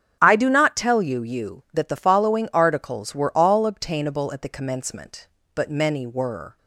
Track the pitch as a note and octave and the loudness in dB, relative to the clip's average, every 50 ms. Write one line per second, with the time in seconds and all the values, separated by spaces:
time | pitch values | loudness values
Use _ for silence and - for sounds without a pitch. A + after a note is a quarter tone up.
0 | _ _ _ _ E3 F3 G#3+ G#3+ B3+ C4 C4 C#4 D4+ C#4 _ - - A#3+ A#3+ A3 | _ _ _ _ 6 6 6 6 4 2 4 4 4 2 _ -2 0 0 2 2
1 | F#3+ C#3 B2+ B2 A#2 A2+ B2+ B2 A2 G2 E2+ C3 _ _ - D#3+ D3+ - C#3+ - | 0 -2 -4 -4 -4 -6 -6 -6 -6 -8 -10 -14 _ _ -4 -4 -2 -2 -6 0
2 | - F#3 F#3+ G3+ G#3 G#3+ A3 A3 A3+ - - E3 E3 E3 D#3 C#3 - - B2+ G#2+ | 2 4 4 4 4 2 0 -2 -4 -2 2 2 2 4 2 -2 -6 -8 -10 -10
3 | G2+ - - C#3+ C#3+ - _ D#3+ E3 F#3 G3+ A3 A3 A3 G3+ _ - - E3 D3+ | -10 -10 -4 -4 -4 0 _ 4 4 4 4 4 2 -2 -4 _ -8 -6 -4 -4
4 | D3 D3+ C#3+ D3 C#3+ C#3 C#3+ C3+ - C#3 - - C3+ C3 C3 C3 - - - - | -4 -2 -2 -4 -4 -4 -6 -8 -10 -12 -10 -8 -6 -6 -6 -6 -8 -10 -12 -12
5 | - - - - - _ _ _ _ _ _ - C#3 - D3 D3 D#3 D3+ D3+ C3+ | -18 -18 -20 -20 -20 _ _ _ _ _ _ -6 -4 -4 -2 -2 -2 -2 -2 -4
6 | B2+ A#2+ A#2+ B2+ C3 B2 A2 F2 D2+ E2+ _ _ _ | -6 -6 -4 -4 -4 -4 -6 -8 -12 -14 _ _ _